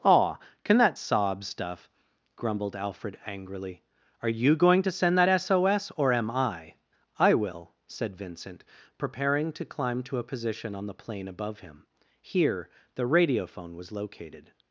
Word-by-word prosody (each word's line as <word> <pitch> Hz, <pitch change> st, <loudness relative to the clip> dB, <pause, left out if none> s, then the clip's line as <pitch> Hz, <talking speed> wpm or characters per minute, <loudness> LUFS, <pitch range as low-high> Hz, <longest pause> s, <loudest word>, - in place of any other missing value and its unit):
"Aw, -, -, +6 dB, 0.3 s
can 210 Hz, +1 st, +6 dB
that 240 Hz, -7 st, +5 dB
sob 100 Hz, -1 st, 0 dB
stuff," 90 Hz, -3 st, -7 dB, 0.5 s
grumbled 105 Hz, -4 st, -3 dB
Alfred 100 Hz, 0 st, -6 dB
angrily. 95 Hz, -2 st, -9 dB, 0.4 s
"Are 115 Hz, -, +1 dB
you 120 Hz, +7 st, +4 dB
going 180 Hz, +3 st, +6 dB
to 190 Hz, -, 0 dB
send 180 Hz, 0 st, +3 dB
that 180 Hz, +1 st, +7 dB
S. 185 Hz, 0 st, +3 dB
O. 185 Hz, 0 st, +5 dB
S. 200 Hz, +1 st, +1 dB
or 135 Hz, -4 st, +3 dB
am 115 Hz, -2 st, +1 dB
I?" 100 Hz, -, -2 dB, 0.4 s
"I -, -, +7 dB
will," 85 Hz, -5 st, -3 dB
said 105 Hz, -4 st, -6 dB
Vincent, 90 Hz, -3 st, -12 dB, 0.3 s
preparing 145 Hz, +3 st, 0 dB
to -, -, -7 dB
climb 125 Hz, -3 st, -3 dB
to 130 Hz, 0 st, -4 dB
a -, -, -2 dB
position 115 Hz, -4 st, -5 dB
on 100 Hz, +1 st, -7 dB
the 100 Hz, -, -8 dB
plane 100 Hz, -4 st, -9 dB
above 105 Hz, +3 st, -7 dB
him 75 Hz, 0 st, -19 dB, 0.4 s
here -, -, +1 dB, 0.3 s
the 125 Hz, -1 st, -1 dB
radiophone 125 Hz, -, +2 dB
was 90 Hz, +4 st, -13 dB
located. 100 Hz, -6 st, -10 dB
110 Hz, 165 wpm, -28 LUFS, 95-145 Hz, 0.5 s, that